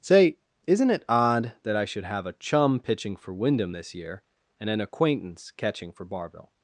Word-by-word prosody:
Say, 190 -2 +7 0.3
isn't 205 +10 +4
it 210 -9 +1
odd 120 0 +3
that 105 -2 -2
I 105 -1 +1
should 100 +1 -7
have 100 +1 -5
a 90 - -7
chum 145 -4 +2
pitching 110 -4 -4
for 95 +1 -13
Wyndham 110 -3 0
this 85 -1 -11
year 85 -2 -11 0.4
and 110 0 -4
an 110 0 0
acquaintance 105 - -2
catching 85 -1 -5
for - - -15
Barville?" 90 -2 -11
110 Hz, 190 wpm, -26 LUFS, 90-135 Hz, 0.4 s, Say